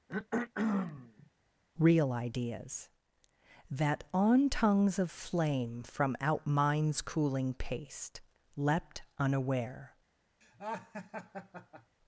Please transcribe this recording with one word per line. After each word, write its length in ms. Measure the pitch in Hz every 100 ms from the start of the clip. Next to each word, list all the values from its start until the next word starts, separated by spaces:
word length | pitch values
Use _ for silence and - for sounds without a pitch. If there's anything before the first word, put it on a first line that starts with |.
| _ 196 - 233 240 - 220 196 175 143 120 - - _ _ _ _ -
Real 320 | 160 165 139
ideas, 760 | 120 120 123 120 107 127 - - _ _ _ _ _ _ - -
that 340 | 135 147 147 -
on 380 | 185 208 254 277
tongues 500 | - 214 202 202 180
of 120 | 175
flame 760 | - - 175 156 135 117 120
From 320 | 120 - 135 120
out 240 | 143 156 -
mind's 560 | 143 147 151 156 147
cooling 520 | - 160 147 135 131
paste 680 | 123 - 127 147 - - - - _ _
leapt 460 | - 143 165 - - - -
unaware? 760 | 135 139 131 131 120 143 135 _ _ _ _ _ _ _ 208 226 - 214 - 185 - 226 - - - 151 _ _